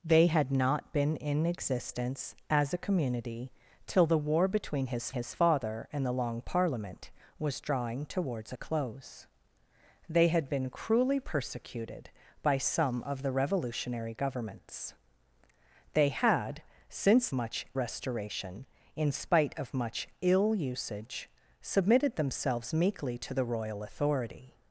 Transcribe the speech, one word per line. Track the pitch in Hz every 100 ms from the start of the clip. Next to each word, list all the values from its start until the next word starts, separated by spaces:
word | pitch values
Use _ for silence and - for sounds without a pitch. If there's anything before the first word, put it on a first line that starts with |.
They | 156 160 170
had | 160 135
not | 135 131 147 -
been | 147 143 160
in | 147 143
existence | 165 175 - 131 - - 123 135 - - _
as | 151 143
a | 180
community | - 190 135 123 117 117 127 - _ _
till | - 190 165
the | 160
war | 147 156 190
between | 202 - 147 127
his | 123 -
his | 131 -
father | - 170 147 110 110 -
and | 143 131
the |
Long | 127 120 117
Parliament | - 180 180 123 98 - - - - _
was | 151 -
drawing | - 135 117 123 147
towards | - 156 113 107
a | 160
close. | - 160 131 123 - - - _ _ _ _ _ - _ -
They | 160 170
had | 170 139
been | 139 131
cruelly | - - 226 254 277
persecuted | - 143 - 123 - 117 113 110 - - - -
by | 151 139
some | - - 143 120
of | - 135
the | 135
revolutionary | 131 143 190 127 - - 120 113
governments. | 113 139 131 110 110 - - - - _ _ _ _ _ _ _ - _
They | - 143
had, | - 240 151 110 143 - - _
since | - 196 240 -
much | 131 113 - -
Restoration, | 131 120 - 135 120 104 - 95 92 131 _ _
in | - 151
spite | - - 170 147 -
of | 139
much | 131 117 - - _
ill | 180 185 214
usage, | 214 135 123 - 104 110 - - _ _ _
submitted | - 202 180 247 277 -
themselves | 143 - 143 120 -
meekly | 160 180 - 131 120
to | -
the | 131
royal | 120 113 110 104
authority. | 104 - 147 143 117 - 131 _ _